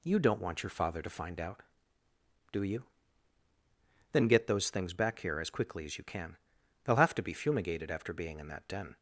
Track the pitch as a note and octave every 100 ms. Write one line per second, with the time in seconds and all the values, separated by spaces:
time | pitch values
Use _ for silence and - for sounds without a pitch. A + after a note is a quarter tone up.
0 | E3 G#3 B2+ G#2 F2+ E2 F#2+ - E2 D#2+
1 | F2 - E2 E2+ E2+ G2+ - _ _ _
2 | _ _ _ _ _ G2+ G2 A2+ - _
3 | _ _ _ _ _ _ _ _ _ _
4 | _ D#3 A#2 A2+ - G2+ - G2+ F#2 F2+
5 | A2 A#2 F#2 D#2 E2 - - E2+ D2+ -
6 | - G2+ E2 E2 _ _ _ _ - A#2
7 | E3 - F2+ E2+ D3 C#3 F2 E2 D#2+ D#2+
8 | - E2 E2 D2+ D2 D2 - G2 F2 -